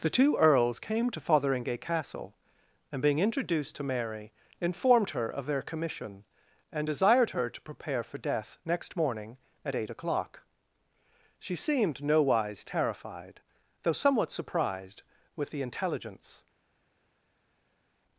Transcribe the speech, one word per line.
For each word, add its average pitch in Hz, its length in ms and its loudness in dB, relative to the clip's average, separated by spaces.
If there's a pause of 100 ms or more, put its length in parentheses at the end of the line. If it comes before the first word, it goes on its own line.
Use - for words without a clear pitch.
The 160 80 2
two 277 280 4
earls 123 420 6
came - 320 -2
to 151 100 -8
Fotheringay 131 560 2
Castle, - 560 -4 (580)
and 135 120 -2
being 147 160 4
introduced 190 560 0
to - 80 -6
Mary, 113 480 -4 (280)
informed 226 520 4
her 117 180 0
of 135 160 -6
their 147 160 0
commission, 139 640 -8 (500)
and 151 140 -2
desired 175 460 4
her 123 180 -2
to - 120 -12
prepare 139 400 -4
for - 160 -10
death 123 460 -4
next 170 320 -4
morning 120 420 -2 (260)
at 135 120 -4
eight 110 140 -2
o'clock. 123 540 -4 (920)
She - 180 -6
seemed 190 480 0
nowise 131 600 2
terrified, 101 800 -6 (420)
though 165 100 2
somewhat 254 380 2
surprised, 95 720 -4 (320)
with 147 160 -4
the 143 100 -4
intelligence. 127 800 -6 (1800)